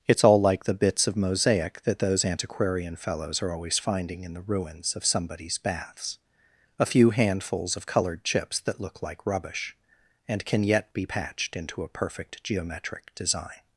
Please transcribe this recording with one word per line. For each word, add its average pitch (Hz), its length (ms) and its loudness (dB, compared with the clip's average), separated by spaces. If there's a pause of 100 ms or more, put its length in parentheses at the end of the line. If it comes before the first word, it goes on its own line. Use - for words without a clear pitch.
It's - 160 6
all 107 180 10
like 95 220 4
the 104 100 0
bits 98 320 2
of 98 100 -2
mosaic 95 680 0
that 104 160 0
those 95 260 2
antiquarian 90 720 -2
fellows 80 460 -6
are 92 100 -2
always 85 280 -4
finding 92 440 -4
in 85 100 -10
the 87 80 -10
ruins 90 540 -4
of - 100 -10
Somebody's 85 540 -2
Baths; - 580 -6 (640)
a - 80 4
few 117 240 8
handfuls 95 640 0
of - 100 -12
coloured 90 380 0
chips - 360 -2
that - 200 -6
look 95 220 -8
like 78 240 -10
rubbish, 95 500 -6 (500)
and 104 200 -4
can 104 180 2
yet 104 300 2
be 95 120 -4
patched - 520 -6
into 87 260 -8
a 80 60 -6
perfect - 560 -8
geometric 85 720 -6
design. - 460 -6 (160)